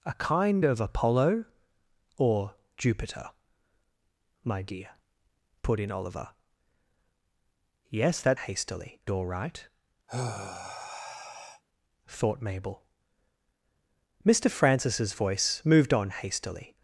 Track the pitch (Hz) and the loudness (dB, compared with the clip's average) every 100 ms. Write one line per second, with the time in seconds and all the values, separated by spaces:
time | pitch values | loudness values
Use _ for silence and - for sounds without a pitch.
0 | - - - 160 202 196 156 117 107 - | -8 -6 0 2 4 4 4 2 -2 0
1 | 117 123 143 226 220 _ _ _ _ _ | 2 4 4 2 -4 _ _ _ _ _
2 | _ - 127 107 98 - _ - 123 107 | _ 0 2 2 -2 -12 _ -2 0 0
3 | - - - _ _ _ _ _ _ _ | -6 -10 -14 _ _ _ _ _ _ _
4 | _ _ _ _ 127 98 98 92 92 - | _ _ _ _ -4 -4 -6 -12 -14 -20
5 | _ _ _ _ _ _ - 107 101 95 | _ _ _ _ _ _ -2 -2 -2 -6
6 | 92 85 - _ _ _ _ _ _ _ | -6 -8 -12 _ _ _ _ _ _ _
7 | _ _ _ _ _ _ _ _ _ 107 | _ _ _ _ _ _ _ _ _ 0
8 | 147 165 131 131 - 95 - 90 - - | 0 2 2 2 -2 -6 -6 -8 -12 -12
9 | - 95 90 90 143 - - _ _ _ | -4 -4 -2 -4 -6 -10 -20 _ _ _
10 | _ 123 123 101 98 98 - - - - | _ -6 -6 -6 -10 -12 -14 -14 -14 -14
11 | - - - - - - _ _ _ _ | -14 -14 -16 -16 -18 -20 _ _ _ _
12 | - - 117 - 110 95 95 98 _ _ | -20 -2 -2 0 -6 -6 -8 -12 _ _
13 | _ _ _ _ _ _ _ _ _ _ | _ _ _ _ _ _ _ _ _ _
14 | _ _ 196 226 233 - 143 131 123 - | _ _ 4 4 2 4 4 6 2 -2
15 | 107 - 98 98 - - 151 160 139 117 | -4 0 -2 0 -2 0 6 8 8 2
16 | 98 - 95 - - - - _ | 0 -6 -8 -6 -8 -12 -16 _